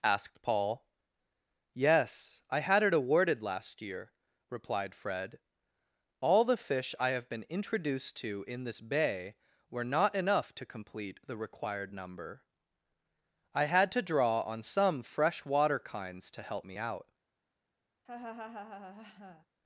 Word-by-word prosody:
asked - - +1
Paul. 105 +3 -1 0.9
"Yes, - - +3
I - - +1
had 195 +6 +5
it 200 - +5
awarded 140 -2 +4
last 95 -2 -4
year," - - -9 0.4
replied 100 -1 -5
Fred. 95 0 -6 0.8
"all 200 +7 +7
the 250 0 +3
fish 130 -8 -1
I 130 - +3
have 125 -1 -3
been 115 -2 -7
introduced 165 -7 -2
to 100 -4 -5
in 125 +1 -7
this 120 -2 -4
bay 115 -7 -1 0.3
were 120 0 -4
not 175 +11 +3
enough 195 +1 +1
to 125 - -7
complete 105 -4 -11
the - - -8
required 100 -2 -6
number. 90 -2 -12 1.1
I 145 - +3
had 185 +4 +5
to 250 - +2
draw 125 - +2
on 110 0 -7
some 190 - +4
fresh 155 +6 0
water 145 -1 +3
kinds 95 -2 -8
to - - -9
help - - -7
me 95 +1 -13
out." 115 +1 -6
125 Hz, 130 wpm, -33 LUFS, 105-165 Hz, 1.1 s, all